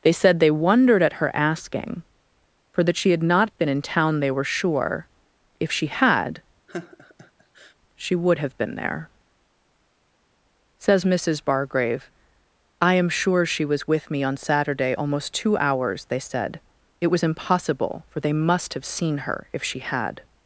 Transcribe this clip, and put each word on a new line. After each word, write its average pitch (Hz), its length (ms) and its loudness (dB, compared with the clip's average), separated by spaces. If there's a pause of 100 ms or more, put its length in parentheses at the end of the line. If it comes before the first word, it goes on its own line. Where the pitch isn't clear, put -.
They 160 100 6
said 180 280 4
they 160 120 6
wondered 196 520 4
at - 160 0
her - 160 -2
asking, - 680 -4 (680)
for 180 120 2
that 170 140 2
she 190 140 2
had 165 120 2
not 180 340 2
been 151 120 0
in 139 140 -2
town; 156 360 0
they 139 120 0
were 135 140 -2
sure, - 640 -2 (520)
if 160 120 -4
she - 160 -2
had, 160 540 0 (1500)
she - 200 -4
would 175 240 2
have 143 180 -6
been - 180 -4
there. - 340 -6 (1700)
Says 190 260 2
Missus 170 360 0
Bargrave, 135 720 -2 (680)
"I 180 140 4
am 180 140 2
sure 180 380 2
she - 180 -4
was 143 220 -2
with 156 240 -2
me 143 120 -2
on 135 140 -2
Saturday 143 580 0
almost 143 380 -4
two 214 240 0
hours." 127 480 -2
They 127 140 -4
said 110 420 -6 (400)
it 170 60 0
was 165 160 2
impossible, 160 880 -2
for 151 100 -6
they 151 120 0
must 165 420 0
have 135 100 -8
seen 151 340 -4
her - 340 -8
if - 100 -6
she - 160 -6
had. 117 420 -6 (240)